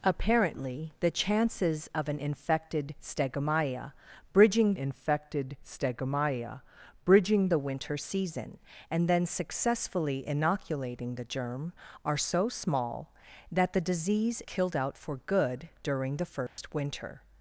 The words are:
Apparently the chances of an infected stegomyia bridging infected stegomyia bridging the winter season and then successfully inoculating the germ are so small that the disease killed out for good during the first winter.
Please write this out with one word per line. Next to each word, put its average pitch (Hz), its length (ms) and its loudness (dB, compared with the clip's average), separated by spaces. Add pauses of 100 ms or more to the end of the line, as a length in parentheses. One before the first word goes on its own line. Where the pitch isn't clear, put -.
Apparently 160 960 0
the 170 120 4
chances 196 800 0
of 156 160 -2
an 147 80 -2
infected 147 840 -2
stegomyia 139 920 -2 (400)
bridging 208 400 8
infected 139 920 -2
stegomyia 131 960 -2 (420)
bridging 196 420 6
the 170 100 4
winter 139 380 -4
season 170 600 -6 (320)
and 165 180 2
then 175 180 4
successfully 160 1000 -2
inoculating 143 880 -2
the 123 80 -8
germ 131 480 -6 (320)
are 151 140 0
so 185 320 0
small 123 640 -4 (360)
that 185 220 0
the 190 100 0
disease 196 600 0
killed 185 340 -2
out 139 220 -2
for 139 300 -8
good 139 420 0 (140)
during 135 340 -2
the 175 80 -2
first - 480 -8
winter. - 480 -6 (200)